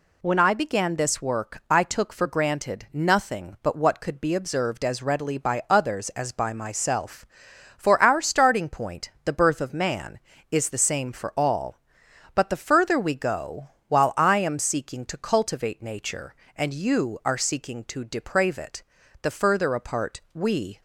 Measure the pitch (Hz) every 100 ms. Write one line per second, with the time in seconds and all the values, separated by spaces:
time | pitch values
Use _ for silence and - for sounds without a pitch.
0 | _ _ 175 180 180 214 302 220 180 165
1 | 147 - 135 120 104 - _ 160 180 -
2 | 208 - 175 156 151 147 135 104 - 147
3 | 170 196 - 104 90 104 147 151 151 -
4 | - 143 156 180 185 139 120 117 123 123
5 | 131 143 143 139 131 123 - 202 151 101
6 | 101 - 123 - 113 110 107 107 - 120
7 | 80 - - _ - - - _ 202 202
8 | 226 294 - - 262 226 160 - 107 87
9 | - _ - 147 170 156 135 147 185 117
10 | 62 - _ - _ 156 - 135 - 147
11 | 127 - - - 143 98 65 _ _ _
12 | _ - - - 190 - - 311 370 320
13 | 175 131 123 95 71 85 139 _ _ 143
14 | 139 - 165 202 175 147 - 147 - 123
15 | 123 - - 220 220 - 113 104 117 107
16 | - - - _ _ - 147 139 208 269
17 | 127 107 131 127 - 143 - 117 113 135
18 | 113 117 - 190 185 156 71 - _ _
19 | _ - 151 - 202 202 165 123 - 120
20 | 104 - _ 160 208 180 95 104